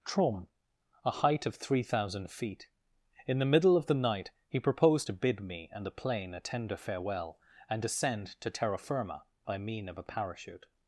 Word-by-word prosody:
'Trom 125 - +1 0.6
a - - +4
height 145 +1 +3
of - - -2
three 130 -2 +1
thousand 100 -4 -2
feet, - - -7 0.6
in 130 +1 +2
the 135 - +3
middle 165 +6 +8
of 160 - 0
the 155 - +4
night, 115 -8 0 0.2
he 135 - 0
proposed 150 +3 +5
to 105 - -4
bid 105 +2 +1
me 85 -4 -9
and 100 - -8
the 95 - -4
plane 105 -8 -3
a 90 - -7
tender 110 -1 -4
farewell 90 -1 -5 0.3
and 110 +1 -2
descend 115 -4 -1
to - - -3
terra - - -1
firma - - -4 0.2
by 95 - -3
mean 105 -1 -6
of 90 - -11
a - - -8
parachute.' - - -7
110 Hz, 190 wpm, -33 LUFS, 95-135 Hz, 0.6 s, middle